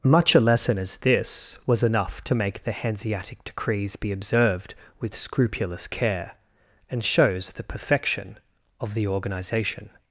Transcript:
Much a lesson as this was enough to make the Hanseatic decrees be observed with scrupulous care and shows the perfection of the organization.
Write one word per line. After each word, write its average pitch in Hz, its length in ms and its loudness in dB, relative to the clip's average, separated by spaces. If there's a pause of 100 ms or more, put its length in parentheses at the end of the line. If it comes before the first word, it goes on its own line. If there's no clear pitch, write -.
Much 156 300 6
a 151 60 10
lesson 113 400 4
as 92 180 -6
this - 680 -2
was 120 160 4
enough 110 400 0
to - 100 0
make 104 300 -2
the 117 80 -4
Hanseatic 107 720 -6
decrees 101 520 -4
be 104 160 -4
observed 98 640 0 (260)
with 110 160 -6
scrupulous - 720 -2
care 98 500 -4 (520)
and 120 140 -4
shows 95 480 2
the - 120 -12
perfection - 760 -4 (400)
of 104 160 -6
the 110 100 0
organization. 98 840 -4 (180)